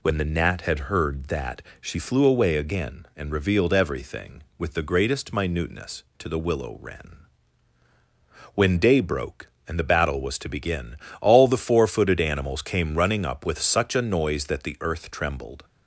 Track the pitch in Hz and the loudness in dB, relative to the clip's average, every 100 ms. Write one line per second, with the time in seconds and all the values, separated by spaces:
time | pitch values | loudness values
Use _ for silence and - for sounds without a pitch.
0 | 80 78 76 80 85 90 - 73 69 98 | 0 0 -2 0 0 0 -2 -4 -2 -2
1 | 73 69 65 78 64 - - - - - | 0 -4 -6 -6 -6 -10 -18 -16 -8 -8
2 | - 127 139 127 98 76 76 92 71 73 | -2 2 4 4 2 2 -2 -4 -6 -12
3 | - - 73 76 82 104 87 98 85 67 | -20 -12 -6 -4 0 2 4 2 2 -2
4 | 62 57 50 - - - 87 85 73 87 | -8 -12 -12 -20 -20 -10 -6 -6 0 0
5 | 110 135 - 107 95 87 82 - - - | 2 -2 -4 -2 -2 -2 -4 -8 -14 -16
6 | _ _ 82 80 82 73 58 53 - - | _ _ -6 -4 -2 -4 -6 -12 -16 -16
7 | - 71 78 _ _ _ _ _ _ _ | -20 -20 -20 _ _ _ _ _ _ _
8 | _ _ _ - - - 95 90 113 135 | _ _ _ -20 -6 2 4 6 6 6
9 | 87 69 53 _ - _ - 82 76 85 | 4 -4 -6 _ -20 _ -6 -4 2 2
10 | 82 69 65 - 69 69 85 76 58 58 | 2 0 -4 -8 -8 -6 -4 -6 -8 -16
11 | - - 101 120 131 127 - 117 110 - | -18 -2 8 8 8 4 4 4 4 2
12 | 95 85 78 73 69 67 - 92 80 78 | 2 2 0 -2 -4 -8 -4 -2 0 0
13 | 90 107 80 64 87 78 - - 120 131 | 0 0 -4 -4 -4 -2 0 0 0 -2
14 | 117 90 78 76 - 73 80 71 80 82 | 0 0 0 -2 -4 -6 -6 -6 -6 -6
15 | - - 76 67 55 - - _ | -10 -8 -6 -6 -12 -16 -20 _